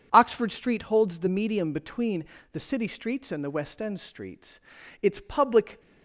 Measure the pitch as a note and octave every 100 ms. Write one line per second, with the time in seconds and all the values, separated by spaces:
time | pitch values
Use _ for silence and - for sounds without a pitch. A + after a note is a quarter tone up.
0 | _ - B3 - A3+ - B3 A3 - A3
1 | G#3+ E3+ F#3 F#3+ A3 G#3 D#3+ D3+ - -
2 | A#3 F3+ D3+ - _ D#3+ - C4 A3 -
3 | A3 C4 - D#3 C#3+ D3+ D3 - G#3+ G3
4 | - - F#2+ - - - _ - - -
5 | G3 - - - C4+ A3+ - - _ _